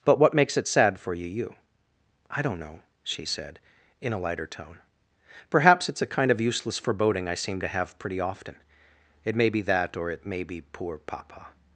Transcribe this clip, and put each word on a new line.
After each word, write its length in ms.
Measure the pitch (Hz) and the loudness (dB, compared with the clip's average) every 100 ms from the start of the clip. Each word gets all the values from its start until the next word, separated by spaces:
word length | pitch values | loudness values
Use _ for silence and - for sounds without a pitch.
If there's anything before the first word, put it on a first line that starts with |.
"But 160 | - 135 | 6 6
what 140 | 151 | 6
makes 240 | - 139 - | 6 2 0
it 100 | - | 0
sad 320 | 139 107 95 | 4 4 2
for 140 | - | -8
YOU?" 140 | 87 87 | -6 -6
you 280 | 104 104 - _ _ _ _ _ _ _ | -6 -8 -10 _ _ _ _ _ _ _
"I 120 | - | -4
don't 180 | 143 87 | -4 -4
know," 220 | 78 78 _ _ | -10 -16 _ _
she 220 | - - | -12 -10
said, 340 | - - 76 - _ _ _ _ | -8 -8 -10 -16 _ _ _ _
in 120 | 120 | -6
a 60 | 104 | -4
lighter 280 | 87 82 80 | -4 -4 -8
tone. 320 | - 78 85 _ _ _ _ _ - _ | -12 -16 -20 _ _ _ _ _ -20 _
"Perhaps 400 | 156 170 180 - | 6 8 6 2
it's 120 | 143 | -4
a 60 | 123 | -4
kind 240 | - 131 | 2 2
of 100 | 113 | 4
useless 380 | 117 110 117 - | 2 -2 -6 -6
foreboding 480 | - 98 107 92 90 | -4 2 2 2 -2
I 80 | |
seem 260 | 87 - 95 | -6 -6 -6
to 60 | 90 | -4
have 300 | 95 90 _ | -4 -4 _
pretty 200 | 101 92 | -8 -4
often. 360 | 90 92 - - _ _ _ _ _ _ | -4 -6 -14 -18 _ _ _ _ _ _
It 100 | 110 | -4
may 140 | 113 113 | 2 2
be 120 | 113 | 2
that 340 | 98 92 87 | 2 0 0
or 140 | 90 85 | -4 -6
it 160 | 80 | -6
may 180 | 101 92 | -6 -8
be 180 | 82 85 | -6 -10
poor 360 | 71 - 87 78 | -14 -10 -10 -8
papa." 500 | - - - - 95 _ _ | -10 -12 -12 -20 -20 _ _